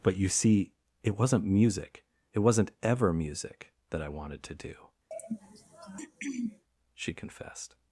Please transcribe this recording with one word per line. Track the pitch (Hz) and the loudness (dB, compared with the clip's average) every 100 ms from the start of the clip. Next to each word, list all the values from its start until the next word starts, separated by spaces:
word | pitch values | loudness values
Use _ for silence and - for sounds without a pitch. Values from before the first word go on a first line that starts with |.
"But | - 92 | 2 2
you | 92 | 0
see | - 113 104 95 _ _ _ | 4 4 4 2 _ _ _
it | 113 101 | -4 0
wasn't | 123 127 | 2 2
music | 107 98 113 90 - - _ _ _ | 4 4 4 2 -10 -20 _ _ _
it | 107 | 2
wasn't | 107 113 98 _ | 4 4 0 _
ever | 113 123 104 | 0 2 2
music | 82 76 76 - - - _ _ | 2 -2 -6 -12 -14 -20 _ _
that | 80 | -6
I | 76 | -6
wanted | 76 73 71 | -8 -10 -12
to | - | -14
do," | 76 85 82 - _ _ - - 226 - - - - 196 190 - _ 285 247 233 - _ _ _ | -14 -14 -16 -20 _ _ -16 -10 -12 -12 -20 -20 -20 -16 -14 -16 _ -8 -6 -6 -8 _ _ _
she | - - | -10 -8
confessed. | - - - - - - _ _ | -8 -12 -14 -16 -14 -18 _ _